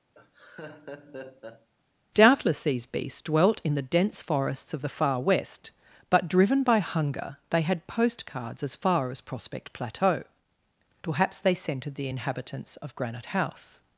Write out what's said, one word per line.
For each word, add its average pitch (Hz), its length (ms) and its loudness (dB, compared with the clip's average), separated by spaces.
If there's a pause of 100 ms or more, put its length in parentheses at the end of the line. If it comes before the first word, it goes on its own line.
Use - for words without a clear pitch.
(2250)
Doubtless 214 460 6
these 127 260 -2
beasts - 360 -6
dwelt 160 420 4
in 147 100 0
the 143 80 0
dense 175 380 0
forests 139 540 -2
of 131 80 -6
the 135 80 -6
Far 135 320 0
West; - 500 -2 (380)
but 180 180 4
driven 202 380 4
by 226 160 6
hunger, 147 560 -2 (140)
they 165 100 4
had 160 260 -2
postcards 131 800 -2
as 135 100 -6
far 151 360 2
as 127 100 -10
Prospect - 520 -10
Plateau. 160 520 0 (760)
Perhaps 175 360 -2
they 185 160 2
scented 139 400 -4
the 139 140 -4
inhabitants 131 680 -6
of - 180 -12
Granite 117 320 -6
House. - 560 -4 (140)